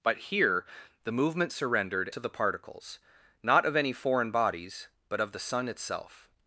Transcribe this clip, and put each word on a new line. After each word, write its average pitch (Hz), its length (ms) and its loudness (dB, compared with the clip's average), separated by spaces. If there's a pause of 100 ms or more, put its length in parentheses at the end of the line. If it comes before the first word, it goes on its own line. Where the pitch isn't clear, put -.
But 113 140 2
here 113 480 2 (380)
the 113 80 -4
movement 160 400 2
surrendered 98 600 0
to - 80 -8
the 117 100 -6
particles, - 720 -4 (420)
not 131 240 6
of 147 100 0
any 143 180 2
foreign 123 380 0
bodies, 95 580 -2 (200)
but 104 120 -2
of 104 100 0
the 120 80 -10
sun 123 300 -4
itself. - 600 -8 (180)